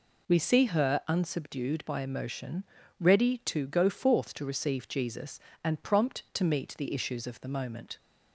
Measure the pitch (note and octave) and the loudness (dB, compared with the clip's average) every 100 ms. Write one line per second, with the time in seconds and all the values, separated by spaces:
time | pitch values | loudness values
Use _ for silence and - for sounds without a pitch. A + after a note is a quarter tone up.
0 | _ _ - F3 - B3 B3 E3 C3+ C#3 | _ _ 0 2 4 4 4 2 2 0
1 | - E3+ F3 E3+ D3 C3+ B2 D3+ - C#3 | 0 0 0 -4 -6 -4 -2 -4 -4 -6
2 | C3+ C3 B2 - - E3 - - - _ | -4 -4 -6 -8 -6 -6 -8 -20 -20 _
3 | F3 G3 A#3+ B3+ - D#3 C#3 F3 F#3+ - | 4 6 4 0 -4 -4 -2 2 2 2
4 | C4 G3 - - C3+ C3+ D3 C3+ - C#3 | 4 4 0 -6 -6 -2 -2 -2 -4 -4
5 | B2 A2+ B2 - - - E3 D#3 - G#3 | -4 -6 -12 -14 -20 -6 -2 -2 2 2
6 | B3+ - - - F3 D3 - - C#3 C3 | 2 -4 -12 0 2 2 -2 -6 -4 -4
7 | - A#2+ A#2+ A#2 C3 C#3 B2+ A2+ A2 - | -4 -6 -6 -10 -6 -4 -4 -8 -12 -16
8 | _ _ _ | _ _ _